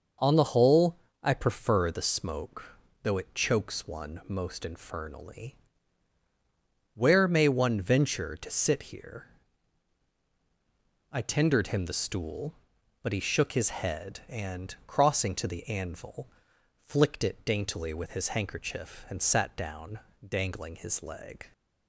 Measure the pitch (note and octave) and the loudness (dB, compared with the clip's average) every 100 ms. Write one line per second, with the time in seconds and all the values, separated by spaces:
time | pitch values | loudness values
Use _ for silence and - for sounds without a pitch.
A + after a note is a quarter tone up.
0 | _ _ C3+ D#3 C#3 B2 B2+ D#3 F3 - | _ _ 4 6 6 6 8 8 6 0
1 | _ _ D3 C3+ B2+ - - G#2 F2 D#2+ | _ _ -2 2 0 0 2 2 2 0
2 | - - F2+ D2+ D#2+ - - - _ _ | -2 0 -2 -6 -8 -14 -18 -20 _ _
3 | A2 F#2+ - - - A#2 - - - D#2 | -2 -2 -4 -6 0 0 0 -8 -6 -10
4 | D2+ D#2+ - F#2+ F2+ - E2+ E2 - E2+ | -8 -12 -6 -4 -4 -6 -10 -10 -10 -8
5 | D#2 C#2+ D#2+ - B2+ _ _ _ _ _ | -8 -12 -14 -12 -14 _ _ _ _ _
6 | _ _ _ _ _ _ _ _ _ G#2 | _ _ _ _ _ _ _ _ _ 2
7 | B2+ F#3 F#3+ E3+ D3+ B2 B2 G#2+ F2+ C3 | 4 6 4 4 4 4 2 0 2 4
8 | C#3+ - D#2 D#2 - - - C#3 - - | 4 -2 -6 -8 -4 0 2 0 -2 -16
9 | - - - _ _ _ _ _ _ _ | -14 -16 -18 _ _ _ _ _ _ _
10 | _ _ _ _ _ _ _ _ _ _ | _ _ _ _ _ _ _ _ _ _
11 | _ C#3 - D3 D#3+ C3 F#2+ G#2 F2 - | _ -6 -2 2 4 4 2 -2 0 -2
12 | - F#2+ D#2+ D#2 D3+ - _ _ _ _ | 0 -2 -4 -6 -8 -10 _ _ _ _
13 | A2+ G#2 - - D3 B2 - - F#2 D#2 | -4 -2 0 0 2 2 0 -2 -6 -6
14 | G2 - - B2 F#2+ F#2 F#2 - - - | -10 -14 -12 -10 -8 -8 -10 -14 -6 4
15 | C#3+ - G2+ - G2+ F2 - G2+ F#2 F2 | 4 4 0 -2 -4 -6 -6 -6 -4 -8
16 | G#2+ - B2+ _ _ _ _ _ _ C#3+ | -12 -14 -16 _ _ _ _ _ _ 2
17 | D3 - G2+ - - G#2 G2+ F#2+ E2 D#2 | 2 2 -4 -4 -2 0 -2 -4 -6 -6
18 | E2 F#2+ - A2+ G2+ - - F2+ F2+ - | -6 -4 -2 -2 -4 -6 -8 -10 -12 -16
19 | - F#2+ - A#2 - - E2 D#2 D#2+ G#2+ | -12 0 4 4 0 -6 -8 -8 -12 -14
20 | - _ G2 G2 F#2+ F2 D#2+ E2 F#2+ - | -14 _ -6 -2 -2 -4 -10 -10 -4 -4
21 | D2+ - - - - _ _ _ | -4 -12 -14 -16 -20 _ _ _